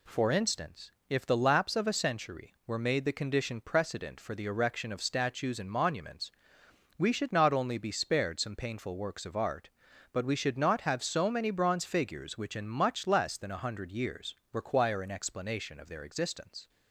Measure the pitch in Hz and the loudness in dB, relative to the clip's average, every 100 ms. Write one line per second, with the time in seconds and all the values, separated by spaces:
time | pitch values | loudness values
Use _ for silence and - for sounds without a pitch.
0 | - - 113 165 220 - 80 - - _ | -4 2 4 4 2 -2 -8 -12 -20 _
1 | _ 135 - 120 127 147 190 226 214 208 | _ -2 2 4 6 4 2 0 0 0
2 | 151 113 - 82 - _ - 113 120 135 | 0 -2 -8 -12 -14 _ -4 0 2 2
3 | 139 - 139 139 - 117 - 160 165 117 | 2 0 2 2 0 -6 2 2 2 -4
4 | 80 65 - 95 104 101 120 - 117 98 | -8 -10 -10 -4 -2 2 2 2 -8 -4
5 | - 131 127 - 131 113 95 113 170 123 | -2 0 -2 0 -4 -4 -2 0 0 0
6 | 78 - - _ _ - - _ _ - | -8 -12 -12 _ _ -20 -20 _ _ 2
7 | 196 240 285 175 156 139 127 120 107 - | 2 2 2 6 6 6 0 -2 -4 -4
8 | - 156 92 85 107 101 - 110 101 90 | 0 2 2 -2 -6 -4 -8 -6 -6 -4
9 | 101 - 92 98 107 71 - _ _ - | -6 -6 -6 0 0 -2 -14 _ _ -20
10 | - 127 123 143 147 123 151 220 - 131 | -4 -2 0 2 0 2 2 2 0 -2
11 | - 160 190 233 220 180 180 180 - 180 | 0 0 2 0 -2 2 2 2 0 0
12 | 127 73 69 - 104 110 104 120 208 - | 0 -6 -10 -8 -6 -4 -4 0 0 0
13 | - 196 85 - 98 92 123 107 90 104 | 2 2 2 -6 -8 -4 -4 -4 -6 -2
14 | 120 - - - _ 113 - 131 117 101 | -4 -4 -12 -14 _ -8 2 4 4 2
15 | 95 98 - - 95 110 - 73 78 80 | -4 -6 -6 -6 -4 -4 -6 -12 -12 -10
16 | 76 - 170 - - - - _ _ | -8 -4 -4 -4 -12 -16 -18 _ _